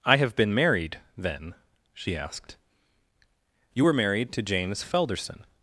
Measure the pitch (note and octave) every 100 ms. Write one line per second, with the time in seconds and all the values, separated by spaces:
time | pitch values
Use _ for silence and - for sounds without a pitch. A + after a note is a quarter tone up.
0 | - C#3 C3 - G#2+ G#2 E3+ G2+ D#2+ -
1 | _ - F2+ C#2 D#2 - _ _ _ -
2 | - E2 D2 - - - _ _ _ _
3 | _ _ _ _ _ _ _ A#2+ E3 C#3
4 | G2+ G2+ B2 - G2 F#2+ F2+ G2+ - F3
5 | D#3+ F#2 - - - _